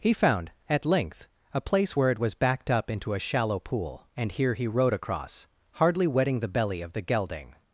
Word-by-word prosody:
He 225 +2 +5
found, 90 - +2 0.2
at 150 -1 +1
length, 180 +5 0 0.3
a - - 0
place 195 -1 +1
where 135 -2 +4
it 125 - 0
was 115 -4 0
backed 130 +1 0
up 115 -2 +2
into 105 -1 -3
a 100 - -2
shallow 110 -6 0
pool, 80 -3 -6
and 115 -5 -3
here 130 +4 +1
he 125 +1 -3
rode 125 +1 +3
across, 100 - -4 0.3
hardly 175 +2 +3
wetting 130 -2 +2
the 115 - -2
belly 95 -3 -1
of 85 0 -10
the 110 - -4
gelding. 80 - -3
120 Hz, 210 wpm, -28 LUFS, 100-135 Hz, 0.3 s, He